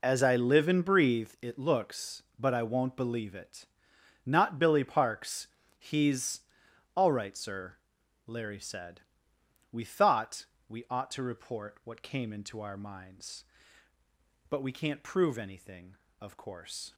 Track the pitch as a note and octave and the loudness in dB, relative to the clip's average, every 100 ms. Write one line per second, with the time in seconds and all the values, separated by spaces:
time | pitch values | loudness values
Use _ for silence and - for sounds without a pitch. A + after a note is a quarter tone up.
0 | B2+ C3 C3 B2 B2 D3 D#3 F#3 F3 G3 | 2 4 6 6 6 6 6 2 4 6
1 | C3+ A#2 A2 - A#2+ B2+ C#3 C3 G2+ - | 6 2 -2 -10 -10 -4 0 0 0 -10
2 | - - _ - C3+ B2 A2+ B2+ B2+ B2+ | -12 -14 _ -2 0 0 0 -2 -2 -2
3 | B2 A#2+ G#2 F#2 - - - _ _ _ | -2 -2 -6 -10 -16 -20 -20 _ _ _
4 | _ _ - D#3 - D3 E3 D3+ C3 D3+ | _ _ 2 4 4 4 4 4 4 2
5 | B2 G#2+ - - - _ _ _ - D3+ | 2 0 -10 -10 -12 _ _ _ -4 2
6 | D3 C3 - - _ _ _ _ _ - | 2 2 -4 -8 _ _ _ _ _ 2
7 | F#3+ B2+ G2+ - - G2 F#2 - _ _ | 4 4 -2 -8 -8 -8 -10 -16 _ _
8 | _ _ - A#2 A2 G2+ - G2 F2 F2+ | _ _ -12 -8 -8 -10 -10 -12 -12 -16
9 | _ _ _ _ _ _ _ A#2 A2 - | _ _ _ _ _ _ _ -10 -10 4
10 | G3+ A#2+ - - - _ _ A2+ A#2+ B2+ | 6 6 0 -12 -16 _ _ -14 -6 -6
11 | C3 - B2+ A#2 - A2+ G#2 - - A2+ | -4 -6 -6 -8 -10 -10 -10 -14 -18 -16
12 | - C#3 A#2 G#2 G2+ A2 G#2 G2 G2+ G2 | -8 -6 -6 -8 -12 -10 -10 -10 -12 -14
13 | F#2 F#2+ - - _ _ _ _ _ _ | -18 -18 -18 -18 _ _ _ _ _ _
14 | _ _ _ _ _ C#3+ C3+ B2+ D#3 D3 | _ _ _ _ _ -4 -4 -4 -4 -4
15 | - F#3 E3+ A#2 G2 F#2+ - F2+ F2+ F#2 | -4 0 0 0 -10 -14 -18 -18 -20 -20
16 | _ _ G#2 - - F2+ D#2+ - - | _ _ -16 -14 -14 -14 -12 -12 -12